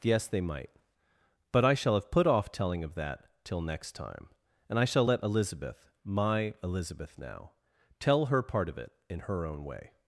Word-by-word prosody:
Yes, 110 -1 +3
they 105 -4 -1
might. 75 -7 -6 0.8
But 125 +1 +6
I 130 - +8
shall 130 -6 +2
have 100 - -2
put 175 0 +5
off 105 -6 +4
telling 90 -3 -3
of 80 +1 -10
that 75 -6 -7
till 90 -2 -5
next 80 -1 -6
time. - - -12 0.4
And 115 - 0
I 120 - +6
shall 125 0 +4
let 125 -3 +3
Elizabeth, 105 -1 -2 0.2
my 105 +2 0
Elizabeth 90 -2 -6
now, - - -13 0.5
tell 145 +2 +4
her 130 -1 +3
part 105 -8 -2
of - - -9
it - - -11 0.2
in 85 - -8
her 95 -4 -4
own 75 -2 -8
way. 70 - -12
105 Hz, 190 wpm, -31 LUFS, 85-115 Hz, 0.8 s, I